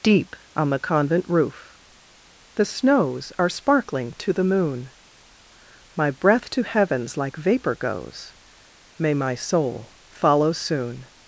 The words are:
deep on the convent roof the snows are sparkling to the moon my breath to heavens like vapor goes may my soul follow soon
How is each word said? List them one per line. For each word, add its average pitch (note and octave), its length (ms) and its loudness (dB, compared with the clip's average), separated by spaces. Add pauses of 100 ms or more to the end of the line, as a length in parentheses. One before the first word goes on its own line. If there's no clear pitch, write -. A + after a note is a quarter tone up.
deep G3 320 4 (200)
on D3 160 0
the C#3 80 0
convent D#3+ 500 0
roof E3 440 0 (800)
the G#3 100 2
snows F3 720 0
are F3+ 120 2
sparkling C#3+ 680 0
to - 160 -4
the F#3 100 0
moon D#3+ 460 0 (1040)
my D3 160 0
breath G3+ 400 2
to B3 120 -2
heavens C#3+ 540 -2
like C#3 200 -6
vapor D#3+ 380 0
goes G2+ 580 -8 (640)
may D#3 160 0
my C3+ 220 -2
soul B2+ 560 -2 (200)
follow D3+ 420 4
soon B2+ 520 -6 (240)